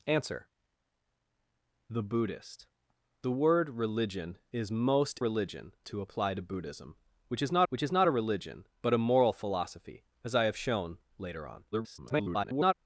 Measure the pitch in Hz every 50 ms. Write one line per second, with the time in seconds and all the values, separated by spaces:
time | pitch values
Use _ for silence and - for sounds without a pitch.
0 | _ - 151 151 - - 78 60 - _ _ _ _ _ _ _ _ _ _ _
1 | _ _ _ _ _ _ _ _ _ _ _ _ _ _ _ _ _ _ 113 117
2 | 104 101 113 117 113 98 80 - - - - - - _ _ _ _ _ _ _
3 | _ _ _ _ - 127 123 131 147 160 165 170 165 151 120 117 113 110 107 113
4 | 113 101 92 95 82 87 87 - _ _ - 120 110 98 110 110 120 131 135 143
5 | 143 - - - 123 113 110 110 101 85 - 69 53 90 _ _ _ - - 101
6 | 98 - - - 101 98 95 95 92 87 95 92 82 76 71 - 71 65 - _
7 | _ _ _ _ _ _ 123 113 143 127 175 175 180 - 135 120 151 135 180 185
8 | 190 170 139 120 110 110 104 92 - 80 - - - _ _ _ - 117 120 117
9 | 113 117 123 131 127 113 101 - - 104 95 90 87 - - - _ - - -
10 | _ _ _ _ - 120 110 120 113 110 - - - 131 120 104 87 85 82 -
11 | _ _ _ - 95 90 85 80 76 65 - - - _ - 110 113 - - -
12 | 139 - 135 151 101 - 85 104 101 - 127 143 180 190 185 _ _